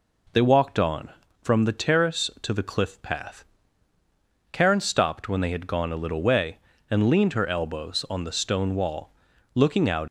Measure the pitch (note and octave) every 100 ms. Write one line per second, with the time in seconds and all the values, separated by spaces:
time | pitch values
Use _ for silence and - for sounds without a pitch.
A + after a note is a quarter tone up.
0 | _ _ _ A#2 B2 C3+ C3+ - E2+ D2+
1 | - - _ _ - A2+ A2 G#2+ - D#3+
2 | E3 D#3+ - - - G#2+ - - F#2+ -
3 | - - - - - _ _ _ _ _
4 | _ _ _ _ _ - F3+ G3+ - -
5 | E2+ - - F#2+ F2 F2 F2 F2 E2+ E2
6 | E2 D#2+ G2 B2 E2 - _ _ _ G#2
7 | G#2+ F3 G#3 A#2+ E2+ F2 D#2+ D#2+ D#2+ -
8 | - F#2+ E2 - - F#2+ F#2+ F#2+ F2+ D#2
9 | - _ _ _ _ B2 D3 G3+ C3 D#2+
10 | D#2